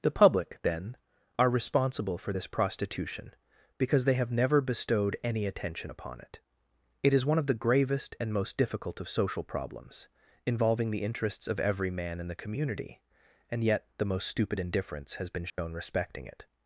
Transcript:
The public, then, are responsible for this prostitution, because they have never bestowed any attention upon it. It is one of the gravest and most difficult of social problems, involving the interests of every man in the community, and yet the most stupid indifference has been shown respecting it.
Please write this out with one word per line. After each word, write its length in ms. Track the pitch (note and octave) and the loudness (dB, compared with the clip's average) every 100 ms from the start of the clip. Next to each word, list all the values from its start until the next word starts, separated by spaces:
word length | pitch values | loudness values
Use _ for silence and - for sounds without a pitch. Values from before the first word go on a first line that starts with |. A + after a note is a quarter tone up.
The 80 | D3+ | 0
public, 480 | - G3+ G2 E2+ - | 8 8 8 -2 -2
then, 340 | F2+ E2 G2 B2+ _ _ _ - | -2 -2 -6 -10 _ _ _ 2
are 120 | B2+ | 4
responsible 680 | A#2+ - C3+ C3 - G2 F2 | 4 2 2 2 0 -2 -2
for 160 | - | -2
this 160 | F#2+ - | -4 -4
prostitution, 880 | - G2 - G2 - D#2+ - - - _ _ _ _ | 0 0 0 -4 -4 -6 -8 -14 -20 _ _ _ _
because 280 | C3 C#3 | 2 4
they 80 | B2+ | 4
have 180 | B2+ A#2+ | 2 2
never 300 | A#2 B2+ D3 | 2 4 4
bestowed 560 | C3 A#2+ - A2 G2+ - | 2 -4 0 2 2 0
any 220 | A#2+ A2 | -2 0
attention 460 | G2+ - F2 D#2+ - | -2 -4 -8 -6 -10
upon 320 | - - B1 | -10 -12 -12
it. 180 | - - _ _ _ _ _ _ | -16 -20 _ _ _ _ _ _
It 120 | C#3 | 2
is 100 | C3+ | 4
one 140 | C3 D#3+ | 4 2
of 80 | C#3+ | 2
the 80 | |
gravest 600 | A#2 A#2 C3+ C3 C3+ - - | 0 4 4 2 0 -4 -6
and 120 | A2 | -2
most 240 | G#2+ F#2+ - | -2 -2 0
difficult 440 | B2+ G#2 F2+ - | 0 0 -6 -6
of 80 | F2+ | -4
social 340 | - G2 - | 0 0 -2
problems, 680 | D#2+ D2+ C2 A#1 A#1+ - - _ _ _ | -4 -6 -6 -10 -12 -14 -14 _ _ _
involving 460 | - A#2 A2+ A2+ A2+ | -4 2 2 4 0
the 120 | G#2+ | 0
interests 440 | G#2 A#2 G#2+ - - | -2 0 -2 -2 -2
of 140 | G2+ | 0
every 300 | G2+ G2 F#2+ | 0 2 -2
man 300 | F2+ F2 F2 | -2 -4 -4
in 60 | F2 | -6
the 80 | |
community, 680 | E2+ G#2+ A2+ D3+ F#2+ - - _ _ _ _ _ | -6 -6 -4 -2 -4 -8 -14 _ _ _ _ _
and 140 | A#2 | 0
yet 220 | A2+ G#2+ _ - | 2 2 _ -2
the 80 | |
most 220 | G2+ F#2+ - | 0 2 0
stupid 320 | - G#2+ G2 | 2 0 0
indifference 560 | F2 G2 - D2 C#2+ | 0 -2 -2 -8 -8
has 160 | - F#2 | -8 -6
been 140 | F2+ | -6
shown 280 | E2+ - E2 | -6 -6 -6
respecting 540 | E2+ - F#2+ E2+ - B1+ | -4 -2 -2 -2 -8 -12
it. 200 | - - _ | -16 -20 _